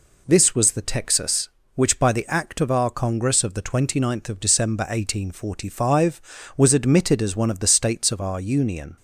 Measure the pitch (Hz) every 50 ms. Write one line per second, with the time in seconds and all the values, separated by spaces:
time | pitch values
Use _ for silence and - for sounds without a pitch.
0 | _ _ _ _ _ - 151 185 - - - 127 110 - - 113 - - - 120
1 | - - - - - - - - - _ _ _ _ _ _ - 131 - - -
2 | 135 123 110 120 - - 151 170 - _ - - 151 120 131 127 123 120 - -
3 | 131 117 113 113 113 131 127 - - 101 87 101 - - - 123 139 131 - 139
4 | 131 120 123 110 _ - 107 98 - 104 - - 117 110 110 104 101 - 113 117
5 | 104 - - 107 98 95 87 - - 107 90 - - 101 - - 117 123 143 151
6 | 165 170 160 - - - - - - - - - 135 127 139 139 117 127 143 180
7 | 180 - 151 120 110 104 95 110 113 113 110 92 110 - - - - 113 117 -
8 | - - 113 95 98 95 95 92 95 104 127 143 135 113 90 78 71 69 - _